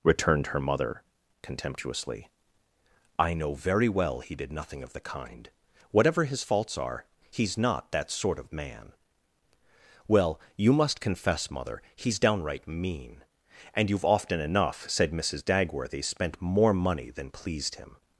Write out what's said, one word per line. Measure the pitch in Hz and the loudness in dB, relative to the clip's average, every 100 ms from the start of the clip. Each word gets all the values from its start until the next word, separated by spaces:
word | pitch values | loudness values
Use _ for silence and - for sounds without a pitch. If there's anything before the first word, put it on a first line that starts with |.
returned | 82 80 - 76 69 | 4 4 4 2 2
her | 73 | -2
mother, | 69 69 62 - _ _ _ _ | -2 -2 -2 -6 _ _ _ _
contemptuously. | - 67 69 67 - - - 53 - _ _ _ _ _ _ _ _ - | -12 -8 -8 -6 -8 -8 -8 -10 -14 _ _ _ _ _ _ _ _ 0
'I | 82 | 0
know | 82 76 | 0 -4
very | 71 92 101 117 | -2 0 2 2
well | 95 85 62 | 2 -2 -4
he | - | -10
did | 67 67 | -10 -8
nothing | 76 - 71 | -8 -10 -12
of | 62 | -12
the | - | -12
kind; | - - 60 58 - _ _ _ _ | -10 -10 -12 -16 -20 _ _ _ _
whatever | 104 135 175 | 4 6 4
his | 147 135 | -2 -2
faults | - 104 110 - | 0 0 0 -6
are, | 62 62 - _ _ | -6 -8 -12 _ _
he's | - 107 95 | -2 -2 0
not | 123 78 - | 0 0 -2
that | 78 73 | -4 -4
sort | - 98 76 | -2 -2 -2
of | 65 | -6
man.' | 78 69 55 53 _ _ _ _ _ _ _ _ _ _ - - | -10 -10 -12 -20 _ _ _ _ _ _ _ _ _ _ -20 4
'Well, | 104 85 78 - | 6 6 -2 -12
you | - 107 | 2 4
must | 147 151 - | 6 4 0
confess, | 113 90 - 87 - | -4 0 0 -2 -4
mother, | 67 62 58 - | -8 -8 -12 -14
he's | - 127 104 | -6 -4 4
downright | 113 104 76 71 - | 4 4 -2 -6 -6
mean; | 80 92 78 62 65 - _ _ - - | -4 -4 -4 -10 -20 -20 _ _ -20 -6
and | - 107 | 0 2
you've | 101 | 2
often | 90 104 - 85 | 4 4 2 -2
enough | 76 98 78 - - | 2 2 2 -2 -6
said | - 80 | 0 2
Missus | 80 - 73 | 2 -4 -4
Dagworthy | - 95 87 73 65 69 | 0 2 2 -2 -6 -6
spent | - - 87 - | -8 -4 -4 -4
more | 90 98 110 | 0 4 6
money | 95 90 80 60 | 6 2 0 -6
than | 67 69 | -10 -12
pleased | - 98 78 - - | -10 -6 -4 -6 -8
him. | - - _ | -18 -20 _